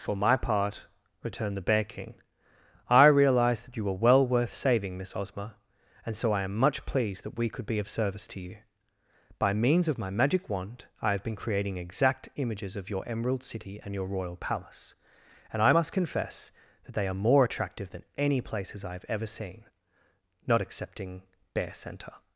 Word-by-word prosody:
"For 105 - -3
my 105 +6 +5
part," 105 -5 -2 0.3
returned 105 -2 -4
the 95 -2 -7
Bear 110 0 +4
King, - - -12 0.7
"I 125 +3 +10
realize 130 -5 +6
that 125 0 -16
you 110 - -3
were 95 +3 +1
well 135 +2 +8
worth 120 -1 +1
saving, 105 -8 0
Miss 95 0 -7
Ozma, 100 +2 -7 0.5
and 110 -2 -3
so 115 0 +3
I 100 -2 +1
am 95 +1 -4
much 135 +6 +2
pleased 105 -8 -1
that - - -10
we 115 0 0
could 110 -1 -9
be 110 - -1
of 105 -1 -2
service 105 -1 -1
to - - -9
you. 90 +3 -11 0.8
By 100 - +2
means 145 - +4
of 145 -6 0
my 100 -4 -4
Magic 140 - +1
Wand 100 +4 -6 0.2
I 105 - +3
have 100 -1 -1
been 110 +1 -5
creating 100 -2 -2
exact 130 +10 0
images 110 -7 -4
of 100 -1 -7
your 95 -3 -4
Emerald 120 +2 -2
City 105 -5 -2
and 100 - -8
your 95 -1 -4
Royal 95 -2 -5
Palace, - - -5 0.6
and 110 - -1
I - - +8
must 165 -1 +5
confess 185 -5 -3 0.3
that - - -16
they 100 -2 -1
are 95 +3 -2
more 140 +1 +8
attractive 110 -5 -1
than - - -13
any 145 -2 +2
places 100 -3 -6
I 90 - -7
have 90 - -11
ever 110 0 -2
seen 105 -4 -5 0.8
not - - +4
excepting 95 -1 -5 0.3
Bear - - -2
Center." - - -7
110 Hz, 190 wpm, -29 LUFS, 100-125 Hz, 0.8 s, I